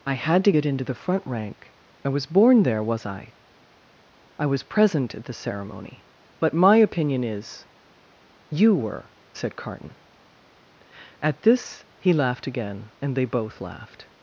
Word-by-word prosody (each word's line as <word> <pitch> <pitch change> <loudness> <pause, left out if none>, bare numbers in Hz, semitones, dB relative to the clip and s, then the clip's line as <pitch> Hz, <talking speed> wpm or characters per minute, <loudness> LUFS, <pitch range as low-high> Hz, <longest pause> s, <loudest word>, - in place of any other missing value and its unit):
"I 135 - -1
had 160 +8 +2
to 200 - +7
get 150 -6 +4
into 135 -3 -2
the 130 - -5
front 185 +7 -3
rank; 110 -5 -9 0.3
I - - 0
was 135 0 -2
born 215 - +7
there, 110 - 0
was 115 -1 -3
I?" 100 -1 -10 1.0
"I 150 - 0
was 140 -1 -1
present 155 - +1
at 110 - -12
the 125 - -9
ceremony; 100 -2 -10 0.3
but - - +1
my 190 +6 +7
opinion 155 - +3
is 110 -2 -8 0.8
you 205 +7 +5
were," 110 - -5 0.2
said - - -7
Carton. - - -11 1.3
At 150 -2 -2
this, 240 +3 +2
he 180 -2 +3
laughed 130 -6 -1
again, 110 -4 -7
and 140 -1 -4
they 130 - +2
both 115 -3 -5
laughed. - - -13
135 Hz, 155 wpm, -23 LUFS, 115-175 Hz, 1.3 s, to